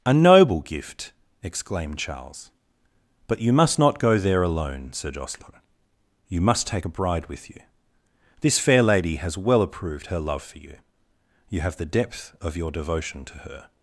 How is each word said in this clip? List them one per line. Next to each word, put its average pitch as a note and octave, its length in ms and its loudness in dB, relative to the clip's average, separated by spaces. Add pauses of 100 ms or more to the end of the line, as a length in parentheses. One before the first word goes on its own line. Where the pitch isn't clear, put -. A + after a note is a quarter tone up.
"A B2 80 4
noble D#3+ 480 8
gift!" - 520 -12 (300)
exclaimed E2 540 -8
Charles. C#2 540 -12 (760)
"But A2+ 120 -2
you A#2 140 2
must D#3 260 4
not C#3+ 200 4
go A2+ 180 4
there F#2 260 2
alone, C#2 500 -4
Sir - 180 -8
Jocelyn. - 420 -14 (720)
You F2 140 -4
must A2+ 260 0
take F2+ 200 -6
a E2+ 40 -6
bride F2 380 -2
with - 220 -14
you. - 120 -20 (800)
This D3 180 0
fair B2+ 240 4
lady F#2 340 2
has E2+ 200 -6
well A2 240 2
approved D#2+ 460 -6
her F2+ 120 -6
love D2 240 -6
for - 160 -20
you D2+ 180 -20 (720)
you F2+ 120 -4
have F2 160 -6
the E2+ 80 -8
depth - 560 -6
of D#2+ 160 -6
your E2 140 -6
devotion D#2 540 -6
to - 140 -18
her. - 300 -18 (140)